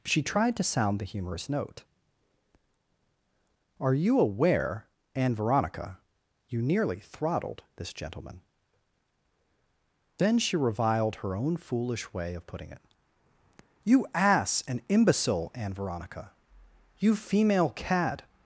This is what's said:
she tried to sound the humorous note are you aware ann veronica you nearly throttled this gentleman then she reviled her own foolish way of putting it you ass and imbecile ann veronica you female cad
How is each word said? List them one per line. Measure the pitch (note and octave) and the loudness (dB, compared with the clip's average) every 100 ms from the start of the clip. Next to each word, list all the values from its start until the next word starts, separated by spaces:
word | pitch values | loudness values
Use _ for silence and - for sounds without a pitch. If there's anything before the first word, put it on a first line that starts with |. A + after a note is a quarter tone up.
she | - D#3 | -2 -2
tried | C#3+ G#3 A#3+ A#3+ | 0 0 0 0
to | |
sound | F3+ - G#2 G2+ | -2 0 0 -2
the | |
humorous | G2 G2+ F2+ E2+ - | -4 -6 -6 -8 -6
note | C#3+ - - _ _ _ _ _ _ _ _ _ _ _ _ _ _ _ _ _ _ _ _ | -6 -6 -12 _ _ _ _ _ _ _ _ _ _ _ _ _ _ _ _ _ _ _ _
are | C3+ | 0
you | C3+ F#3+ C4 | 2 2 4
aware | C3 G2 E3+ A2 C2+ G#2+ - _ _ | 2 4 4 4 0 -4 -10 _ _
ann | C3 B2+ | -2 0
veronica | A2 G#2+ C#3 A#2+ - - F#2+ _ _ _ _ _ | 0 2 4 2 -2 -10 -12 _ _ _ _ _
you | A#2 | -4
nearly | A#2+ G3 E3 F#2 | 0 0 0 -4
throttled | - - D#3 D#3 - - _ | -10 -4 -2 -2 -4 -10 _
this | - - | -12 -12
gentleman | - D#2+ - C#2 F2+ _ _ _ _ _ _ _ _ _ _ _ _ _ _ _ _ _ - | -8 -10 -10 -14 -16 _ _ _ _ _ _ _ _ _ _ _ _ _ _ _ _ _ 0
then | F#3+ A#3 | 2 2
she | - E3+ | 2 0
reviled | B2 G#2+ A2+ A2 A2 - | 0 2 2 2 0 -2
her | G2+ | -4
own | F#2 C#3 E3+ | -2 -2 -4
foolish | - A#2+ B2 A2+ - | -4 -4 -2 -6 -6
way | F#2 F2 | -6 -6
of | F2 | -6
putting | - - D#2 | -10 -14 -12
it | - _ _ _ _ _ _ _ - _ _ | -16 _ _ _ _ _ _ _ -20 _ _
you | G3+ C4 - | 2 2 2
ass | E3 G3 F3+ - - - | 0 4 4 2 -4 -4
and | B2 - | -6 2
imbecile | G#3 A3 A#2 - F#2 E2 | 4 6 4 0 0 -2
ann | - G2+ | -6 -6
veronica | F#2+ G2 F2 E2 F2+ - _ _ - - _ _ _ | -6 -6 -6 -10 -12 -14 _ _ -20 -20 _ _ _
you | G#3 | 0
female | G3+ - G3 G#3+ G3 D#3 | 0 0 2 4 4 2
cad | - - F#3 E3 C#3+ - _ | -2 -2 0 0 -4 -12 _